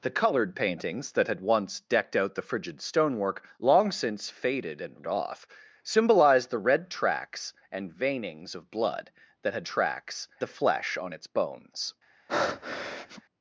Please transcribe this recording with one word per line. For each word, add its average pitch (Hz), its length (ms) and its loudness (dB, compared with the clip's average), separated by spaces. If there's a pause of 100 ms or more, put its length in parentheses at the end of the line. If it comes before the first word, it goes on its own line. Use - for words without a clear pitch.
The 131 100 -2
coloured 127 440 2
paintings 90 560 -4
that 104 160 2
had 98 140 -4
once 101 380 2
decked - 360 -2
out 98 180 2
the - 80 -4
frigid 87 400 -6
stonework, 120 680 0 (120)
long 175 320 4
since 107 400 -6
faded 120 500 -4
and 71 240 -12
off, 87 420 -4 (340)
symbolized 165 680 6
the 120 80 -2
red 131 320 2
tracks - 640 -4 (160)
and 95 200 -6
veinings 92 640 -6
of 85 160 -14
blood - 400 -2 (300)
that 101 140 -2
had 98 120 -6
tracks - 720 -4
the 123 80 -2
flesh - 520 -2
on 87 160 -8
its - 120 -18
bones. - 680 -4 (1500)